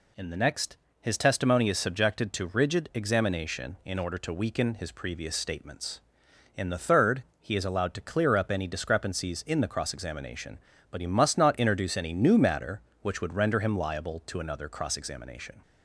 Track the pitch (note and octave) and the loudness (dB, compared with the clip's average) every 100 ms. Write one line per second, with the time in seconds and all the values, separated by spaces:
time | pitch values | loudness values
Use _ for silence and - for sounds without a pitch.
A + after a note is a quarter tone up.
0 | _ - F2+ E2+ B2+ - - - _ _ | _ -10 -8 0 0 0 -8 -10 _ _
1 | A#2+ G#2+ C#3 - B2+ B2 A2 F#2 - F2 | -4 4 4 4 4 6 4 2 -2 2
2 | G#2+ - A2 - F2+ G#2+ C#3+ E3+ D#3 A#2 | 0 2 -4 -4 -2 2 2 2 -2 -6
3 | G#2 A2+ A2 E2+ E2 - B1+ F#2+ - F#2 | 2 2 2 0 -4 -6 -8 -12 -6 -4
4 | F2 F2 - E2+ A2+ A#2+ A#2+ G#2+ E2 - | -2 -4 -6 -2 -2 2 0 0 -10 -8
5 | F#2 E2 D#2+ - - D#2 D2+ C2+ - - | -8 -6 -4 -4 -4 -8 -10 -12 -12 -12
6 | _ _ _ _ _ - F#2 F2 - E3+ | _ _ _ _ _ -6 -4 -4 4 4
7 | G#2+ C3 - _ - G#2 F#2 F#2 F2+ - | 4 2 -6 _ -2 -2 0 0 0 -4
8 | - E3 D#3+ G#2 F#2 G2 F#2 F#2 - A2 | -4 0 4 4 2 -2 -2 -6 0 0
9 | G2+ F#2+ F#2 E2+ - D#3 A2 - D#2 C#2+ | 0 -4 -4 -6 -2 0 0 -2 -4 -6
10 | E2+ D2+ B1+ B1 - G#1+ _ _ _ F2+ | -8 -8 -10 -10 -12 -14 _ _ _ -6
11 | F2 G2+ D3+ - D3+ - A#2 G2 F#2 - | 0 2 4 6 4 4 2 2 0 -2
12 | E2 E2+ C#3 A3+ A2 D2 B1+ G#2 _ _ | -4 4 6 6 6 2 -4 -10 _ _
13 | G#2 - F2 F2+ G#2+ A2 G#2+ G2+ D#2 D2+ | -6 -4 -4 0 2 2 0 0 -2 -2
14 | D#2+ D#2+ - F2+ D#2+ C#2+ D2 - D2+ D2+ | -6 -8 -8 -6 -6 -6 -8 -8 -6 -6
15 | - C2+ B1 A#1+ - - _ _ | -8 -10 -12 -12 -14 -16 _ _